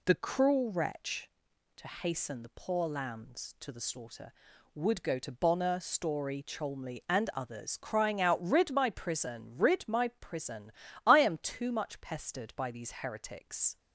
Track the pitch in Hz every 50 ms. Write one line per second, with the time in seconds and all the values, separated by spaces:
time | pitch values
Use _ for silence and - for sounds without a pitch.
0 | _ - 175 _ - - - - 262 277 285 269 254 226 185 180 156 - - -
1 | - - - - - _ _ _ _ _ _ _ _ _ _ - - - - -
2 | - 175 165 - - - 143 120 117 151 _ - - - 180 175 170 160 147 143
3 | 135 123 113 110 110 123 117 - - - - _ - - 120 117 - - - 131
4 | 113 110 - - - - _ _ - - - - _ _ _ 147 151 208 226 180
5 | - 160 135 131 - - 123 - - 165 170 180 180 180 180 180 - - - -
6 | 185 165 147 147 143 139 139 139 139 - - - 156 143 139 135 131 127 123 -
7 | _ - 175 196 226 - - 131 127 - 113 110 110 - - - - - - 214
8 | 214 214 208 202 180 180 170 - 180 170 233 330 359 - 262 277 269 233 - -
9 | - 180 165 151 - 127 120 117 110 113 117 131 240 294 370 - - - 220 233
10 | 247 233 _ _ - - - 160 - - 117 107 101 107 - - - - - -
11 | _ 214 269 302 277 208 165 - - - - - 240 247 240 226 - - - -
12 | - - 165 147 - - - 135 113 113 - - 131 123 117 120 117 - - -
13 | - 127 110 107 - - - 87 _ _ - - - - - _ _ _